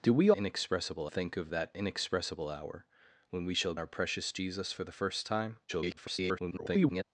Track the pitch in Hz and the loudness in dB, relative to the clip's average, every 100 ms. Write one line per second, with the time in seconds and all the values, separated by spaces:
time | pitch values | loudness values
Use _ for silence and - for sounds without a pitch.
0 | 117 123 196 190 98 - - 92 - 80 | 8 8 8 6 4 -2 0 0 0 -4
1 | 76 95 90 95 78 82 80 85 101 - | -4 -2 -2 -2 -2 -2 -2 -2 -4 -2
2 | - 92 - - 73 73 76 - - _ | 0 0 0 -4 -4 -6 -8 -10 -14 _
3 | - _ _ 92 87 90 95 82 80 - | -20 _ _ -4 -2 0 0 -2 -6 -2
4 | 90 - - - 95 92 92 - 90 - | -2 -2 -6 -4 -4 -4 -6 -6 -8 -4
5 | 98 - - 110 110 110 - 85 87 - | -2 -2 -2 -2 -2 -8 -6 -2 -2 -6
6 | - - 92 92 90 - - 180 165 92 | -8 -4 -2 -2 -2 -4 0 4 4 2
7 | - | -4